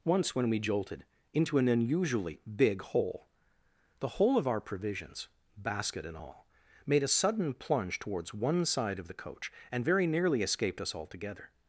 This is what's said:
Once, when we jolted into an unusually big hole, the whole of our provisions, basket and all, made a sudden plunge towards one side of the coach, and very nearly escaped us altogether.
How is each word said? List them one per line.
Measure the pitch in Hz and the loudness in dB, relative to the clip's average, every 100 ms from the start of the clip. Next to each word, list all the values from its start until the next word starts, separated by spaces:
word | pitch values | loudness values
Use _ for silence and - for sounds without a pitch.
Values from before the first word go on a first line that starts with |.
Once, | 160 190 - | 4 2 2
when | 131 120 | 2 2
we | 110 | 2
jolted | 107 104 95 82 - _ _ | 2 0 -2 -10 -12 _ _
into | 151 160 143 | 0 2 4
an | 127 | 4
unusually | 117 117 160 170 120 85 76 - | 4 4 2 2 0 -2 -8 -12
big | 104 123 98 | 4 4 4
hole, | - 127 98 - - _ _ _ _ _ _ _ | 0 0 0 -6 -14 _ _ _ _ _ _ _
the | 135 | -6
whole | - 214 262 | 2 4 4
of | 131 | 2
our | 110 | -2
provisions, | - 95 104 95 80 - - _ _ - | -4 -6 -4 -6 -8 -12 -16 _ _ -8
basket | 101 104 104 92 | -4 -2 -4 -6
and | 80 80 | -8 -10
all, | - - _ _ _ - - | -14 -16 _ _ _ -14 2
made | 143 | 2
a | 135 | 4
sudden | - 196 220 160 | 2 2 2 -2
plunge | 127 - 143 90 - | -4 0 0 0 -6
towards | - 95 80 | -4 -4 -6
one | 107 123 175 170 | -4 0 0 0
side | - 110 95 | 0 -2 -4
of | 82 | -8
the | |
coach, | - - - - - - | -12 -12 -12 -12 -14 -8
and | 123 123 | -2 2
very | 190 170 | 2 2
nearly | 160 180 131 | 2 2 2
escaped | 95 - 104 - | 0 0 -2 -2
us | 95 87 | -6 -6
altogether. | 80 90 101 101 - _ | -10 -10 -10 -10 -16 _